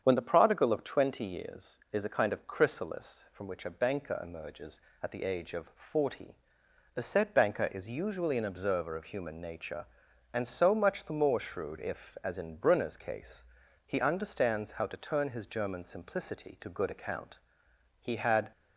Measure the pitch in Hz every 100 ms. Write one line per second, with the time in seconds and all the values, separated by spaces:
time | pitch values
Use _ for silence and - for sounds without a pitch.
0 | - 123 120 170 208 190 123 107 - -
1 | 139 - 101 87 82 90 - - _ 107
2 | 101 - 107 98 - - 151 - 82 -
3 | - - - - 98 92 - 90 123 143
4 | 143 - 87 85 76 - 78 - _ _
5 | - - 95 90 82 85 80 _ - 156
6 | 139 - - - _ _ _ _ _ -
7 | - 196 208 139 107 - 104 95 95 123
8 | 135 185 170 127 107 90 98 90 82 80
9 | - 104 85 80 85 82 - 80 - -
10 | _ _ _ 117 123 - 175 214 202 -
11 | - 151 147 113 - - 76 80 - -
12 | - - 95 90 82 80 143 175 82 -
13 | - 53 - - - - _ _ _ 135
14 | 127 180 202 - 123 107 104 - 104 -
15 | - 151 143 117 98 113 101 90 90 92
16 | - 185 - 101 - - - 92 180 -
17 | - 85 - - _ _ _ _ _ _
18 | - 113 120 110 104 _ _